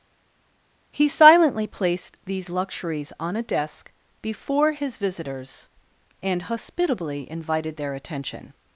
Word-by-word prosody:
He 295 0 +4
silently 305 -7 +8
placed 180 -4 -4
these 190 -2 -5
luxuries 170 -4 -4
on 170 +4 -4
a 230 - -1
desk 150 -9 -4 0.3
before 280 +8 0
his 285 -4 -5
visitors, 140 -9 -6 0.5
and 185 -2 -1
hospitably 220 - -3
invited 160 -1 -4
their 145 -1 -4
attention. 140 0 -8
180 Hz, 110 wpm, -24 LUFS, 155-230 Hz, 0.5 s, silently